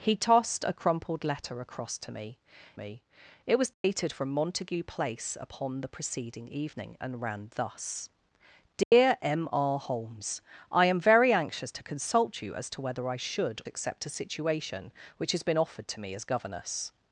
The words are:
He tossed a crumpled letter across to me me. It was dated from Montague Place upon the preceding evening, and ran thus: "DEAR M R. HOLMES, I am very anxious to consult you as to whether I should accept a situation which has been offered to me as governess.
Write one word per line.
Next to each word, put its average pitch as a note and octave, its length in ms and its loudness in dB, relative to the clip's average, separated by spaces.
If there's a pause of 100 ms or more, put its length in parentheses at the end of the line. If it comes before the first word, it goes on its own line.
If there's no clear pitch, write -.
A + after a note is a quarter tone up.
He G#3+ 140 4
tossed A#3 480 4
a F#3 100 0
crumpled E3 500 0
letter C#3+ 380 -4
across - 380 -8
to - 120 -12
me A2 240 -10 (400)
me. G#2+ 240 -12 (480)
It A#3 100 6
was C4 140 2
dated F#3 400 0
from C#3 220 -2
Montague E3+ 500 0
Place - 580 -4
upon C3+ 400 -6
the B2+ 60 -6
preceding A#2+ 600 -8
evening, B2+ 500 -8
and B2+ 220 -6
ran G#2+ 340 -6
thus: - 560 -6 (680)
"DEAR B3 460 8
M D#3 300 0
R. C#3 260 2
HOLMES, A2+ 640 -6 (320)
I F3+ 140 8
am F3+ 160 4
very A#3 320 8
anxious D3 380 0
to - 120 -14
consult A3+ 580 0
you G#2 120 -6
as - 160 -8
to - 120 -8
whether B2+ 280 -4
I B2+ 80 -4
should B2 480 -2
accept - 380 -6
a D3+ 60 -8
situation D3+ 800 -4 (240)
which - 160 -2
has E3+ 100 0
been E3 140 2
offered D#3+ 320 0
to - 120 -10
me G2 140 -6
as G#2 120 -10
governess. - 680 -6 (200)